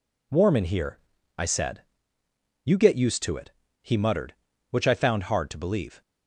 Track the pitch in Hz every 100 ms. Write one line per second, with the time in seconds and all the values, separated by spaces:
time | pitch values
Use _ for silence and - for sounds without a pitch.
0 | _ _ _ 147 208 131 87 95 71 -
1 | _ _ _ - 87 - 71 - _ _
2 | _ _ _ _ _ _ - 190 208 123
3 | 123 - - 73 - _ _ _ - 110
4 | 110 87 65 _ _ _ _ 123 135 120
5 | 131 107 90 104 73 78 85 104 64 -
6 | _ _